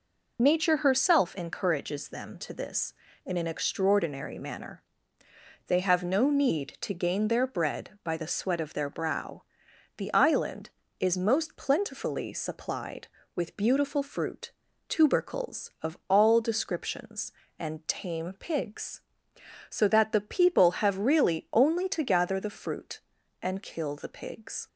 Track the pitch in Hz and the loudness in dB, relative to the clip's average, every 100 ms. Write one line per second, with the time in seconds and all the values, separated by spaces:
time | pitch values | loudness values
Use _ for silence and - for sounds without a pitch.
0 | _ _ _ - 254 320 320 302 277 262 | _ _ _ 2 4 4 2 2 2 2
1 | - 320 175 - 170 - 185 156 - 143 | 4 4 2 -4 -8 -2 0 0 -2 -8
2 | - 135 104 165 - - - - - _ | -6 -10 -10 -12 -10 -8 -6 -4 -4 _
3 | _ _ - 180 165 160 - - 190 202 | _ _ -4 -2 -2 -4 -4 0 2 4
4 | 160 139 - - 143 120 - 165 _ _ | 2 -4 -8 -8 -8 -8 -10 -14 _ _
5 | _ _ _ - - - - 180 190 180 | _ _ _ -20 -20 -20 -2 0 2 0
6 | 175 190 277 285 277 160 139 - - 170 | 2 2 2 2 2 0 -4 -10 -8 -2
7 | 175 190 214 233 262 180 156 120 - - | 0 0 2 0 0 0 -2 -2 -10 -10
8 | 170 160 151 - - 170 156 - 143 147 | -6 -4 -2 -2 0 -2 -2 -4 -4 -2
9 | 160 131 - 175 _ _ _ - _ - | -2 -2 -6 -14 _ _ _ -20 _ -8
10 | 196 196 262 190 139 - - _ _ _ | 0 4 4 4 0 -6 -14 _ _ _
11 | 185 180 185 285 - - - 294 403 269 | -2 2 2 2 0 -8 0 0 0 -4
12 | 160 139 113 - - - - 135 113 - | -4 -4 -4 -4 -4 -6 -4 -4 -6 -10
13 | - _ _ - 175 - 214 269 285 190 | -14 _ _ -4 -4 0 2 2 2 -2
14 | 180 - 151 - - _ _ _ _ - | -4 -4 -4 -4 -16 _ _ _ _ 4
15 | 302 165 - - - - - _ 160 160 | 6 4 0 -6 -4 -6 -8 _ -6 -6
16 | _ 196 220 226 226 220 - - - - | _ 6 6 4 2 -2 -2 -4 -4 -8
17 | - - - _ _ _ 160 160 - - | -8 -8 -8 _ _ _ -6 -6 -6 -6
18 | 185 165 165 190 - 302 196 - - - | -4 -4 -6 -10 -4 -4 -4 -4 -4 -6
19 | _ _ _ _ - - - - 202 220 | _ _ _ _ -20 -20 -12 0 4 4
20 | 214 214 208 - 349 226 175 - 208 190 | 4 0 -2 2 4 6 4 6 0 2
21 | 214 320 220 165 _ - 285 339 381 - | 2 4 4 0 _ 2 4 2 -2 -2
22 | 262 180 180 190 202 - - 151 - - | 0 2 2 -2 -4 -6 -6 -6 -8 -16
23 | _ _ _ _ 185 190 - - 151 147 | _ _ _ _ -6 -4 -6 -6 -4 -4
24 | - - - - - - - | -10 -10 -10 -10 -8 -8 -8